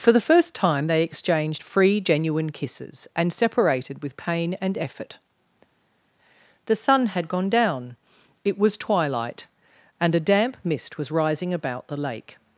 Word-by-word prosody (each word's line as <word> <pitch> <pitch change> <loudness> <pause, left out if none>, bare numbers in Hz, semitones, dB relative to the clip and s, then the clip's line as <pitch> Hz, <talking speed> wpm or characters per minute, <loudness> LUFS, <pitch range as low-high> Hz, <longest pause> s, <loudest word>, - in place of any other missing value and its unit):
For 235 - +8
the 235 -2 +3
first 340 +1 +5
time 155 -6 +1
they 165 0 +3
exchanged 155 -1 -1
free, 195 +2 +3
genuine 160 -3 +1
kisses, 140 -2 -10
and 170 +1 +1
separated 165 - +1
with 140 -2 -8
pain 170 +1 -2
and 190 +1 -3
effort. - - -8 1.5
The 220 - +3
sun 255 +4 +4
had 180 -5 -3
gone 185 +3 -2
down. 160 - +1 0.5
It 200 -2 0
was 210 +1 +2
twilight, 145 - -2 0.5
and 170 0 +2
a 170 - +4
damp 205 +9 +2
mist 160 -6 -4
was 150 -1 -6
rising 155 +2 0
about 135 -8 -5
the 145 - -7
lake. 140 -6 -7
170 Hz, 155 wpm, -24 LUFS, 150-200 Hz, 1.5 s, For